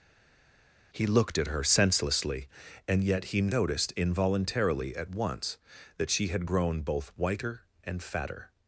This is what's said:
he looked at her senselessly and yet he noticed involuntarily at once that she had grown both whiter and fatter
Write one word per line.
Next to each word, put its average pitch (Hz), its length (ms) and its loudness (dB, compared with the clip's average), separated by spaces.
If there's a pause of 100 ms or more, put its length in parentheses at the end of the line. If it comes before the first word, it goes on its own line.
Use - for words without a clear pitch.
(920)
he 107 140 0
looked 107 320 4
at 73 100 0
her 73 160 -2
senselessly 71 840 2 (380)
and 95 160 2
yet 95 240 2
he 104 140 0
noticed 98 520 0
involuntarily 92 1000 0
at 87 160 -8
once 92 480 -4 (420)
that - 120 -2
she 104 180 0
had 87 200 -2
grown 85 340 2
both 73 340 -2
whiter 104 480 -2 (220)
and 90 180 -6
fatter - 480 -8 (160)